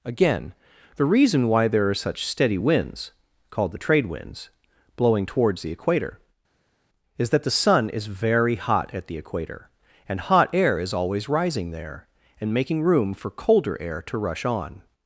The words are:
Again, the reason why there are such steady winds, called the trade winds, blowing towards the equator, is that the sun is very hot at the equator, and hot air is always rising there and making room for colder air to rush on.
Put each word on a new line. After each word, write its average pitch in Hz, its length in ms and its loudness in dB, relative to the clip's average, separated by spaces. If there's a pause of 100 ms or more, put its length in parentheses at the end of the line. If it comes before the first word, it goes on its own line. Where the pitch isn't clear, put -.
Again, 123 500 0 (420)
the 143 100 2
reason 180 440 4
why 113 180 6
there 101 240 4
are 98 40 0
such - 300 -6
steady 107 340 0
winds, 104 560 0 (360)
called 95 220 -2
the 85 80 -14
trade 151 280 2
winds, - 440 -12 (440)
blowing 110 300 2
towards 107 380 0
the 80 80 -6
equator, 135 500 -2 (960)
is 120 140 -2
that 147 140 2
the 165 60 0
sun 151 380 4
is 104 200 -6
very 113 480 0
hot 101 380 -2
at 95 120 -8
the 80 120 -8
equator, - 520 -8 (380)
and 95 140 -4
hot 180 300 4
air 147 280 0
is 92 120 -4
always 98 360 -2
rising 143 420 -2
there 80 380 -12 (320)
and 107 120 -2
making 135 300 0
room 139 320 2
for - 160 -8
colder - 500 0
air 80 220 -6
to - 160 -8
rush 95 260 -4
on. 95 380 -4 (240)